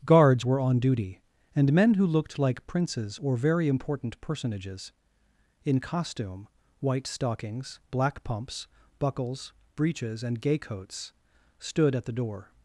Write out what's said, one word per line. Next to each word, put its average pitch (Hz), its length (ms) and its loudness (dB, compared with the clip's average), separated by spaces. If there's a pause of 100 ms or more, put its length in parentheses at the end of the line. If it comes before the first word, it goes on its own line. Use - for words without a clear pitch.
Guards 139 400 8
were 131 160 2
on 127 200 2
duty, 117 400 0 (340)
and 143 180 4
men 208 220 6
who 190 120 4
looked 156 320 0
like 135 280 0
princes 120 540 -4
or 135 160 -2
very 160 320 2
important 135 540 -2
personages 98 720 -8 (760)
in 135 140 2
costume, 107 680 -6 (320)
white 135 280 -2
stockings, 117 720 -6 (120)
black 131 320 -2
pumps, - 440 -8 (320)
buckles, 131 540 -4 (200)
breeches, 120 480 -2
and 120 200 -4
gay 147 160 2
coats, - 540 -12 (460)
stood 143 380 2
at 117 100 -4
the 127 60 -6
door. 110 400 -8 (120)